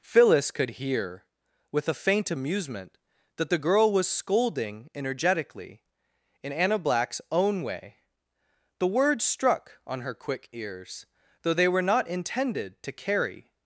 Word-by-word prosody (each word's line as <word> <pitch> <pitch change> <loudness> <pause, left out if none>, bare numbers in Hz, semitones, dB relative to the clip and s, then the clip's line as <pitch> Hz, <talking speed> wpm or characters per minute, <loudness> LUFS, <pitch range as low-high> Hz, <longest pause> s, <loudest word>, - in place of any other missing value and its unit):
Phyllis 230 -12 +6
could 125 - -1
hear, 115 -8 -4 0.5
with 150 0 -1
a 160 - +2
faint 195 +6 +1
amusement, 135 - -4 0.4
that 165 -2 -2
the 175 - +2
girl 205 +8 +4
was 190 -2 +3
scolding 190 - -1
energetically 145 +4 -2 0.6
in 140 - -6
Anna 185 +8 +2
Black's 120 -8 0
own 190 +3 +2
way. - - -8 0.8
The 180 - +3
words 260 +5 +3
struck 255 -2 +1
on 130 0 -6
her 130 0 -6
quick 135 +3 -7
ears, 105 -6 -10 0.4
though 165 - +2
they 180 +2 +5
were 185 +1 +2
not 195 +3 +3
intended 180 - -4
to - - -7
carry. - - -3
165 Hz, 140 wpm, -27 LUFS, 130-195 Hz, 0.8 s, Phyllis